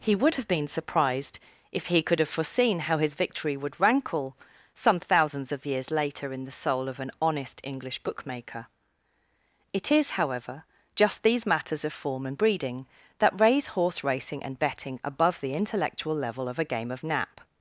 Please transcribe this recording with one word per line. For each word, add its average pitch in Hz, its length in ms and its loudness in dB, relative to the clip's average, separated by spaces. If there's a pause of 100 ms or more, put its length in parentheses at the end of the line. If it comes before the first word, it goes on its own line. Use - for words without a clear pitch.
He 214 140 2
would 262 200 4
have 240 140 -4
been 151 220 0
surprised 139 720 -2 (320)
if - 160 -4
he 170 160 4
could 165 160 2
have 151 100 2
foreseen 175 560 0
how 156 140 2
his 151 160 2
victory 151 420 -2
would 139 220 -6
rankle 180 560 2 (400)
some 185 240 4
thousands 151 520 2
of 135 140 -6
years 131 240 -2
later 147 420 -2
in 131 120 -6
the 131 160 -8
soul 131 280 0
of 131 120 -8
an 135 100 -6 (100)
honest 151 440 -2
English 131 400 -8
bookmaker. 123 640 -8 (1040)
It - 160 -2
is, 302 220 4
however, 135 540 -4 (280)
just - 300 4
these 226 240 4
matters 156 360 0
of 151 80 -2
form 135 360 -4
and 135 100 -6
breeding 135 480 0 (360)
that 208 200 4
raise 254 280 6
horse 180 360 0
racing 139 380 -2
and 135 160 -8
betting 135 440 -4
above 165 380 0
the 135 140 -4
intellectual 165 600 -2
level 127 320 -4
of 123 120 -4
a 165 60 0
game 120 260 -4
of 127 120 -8
nap. 156 380 -4 (200)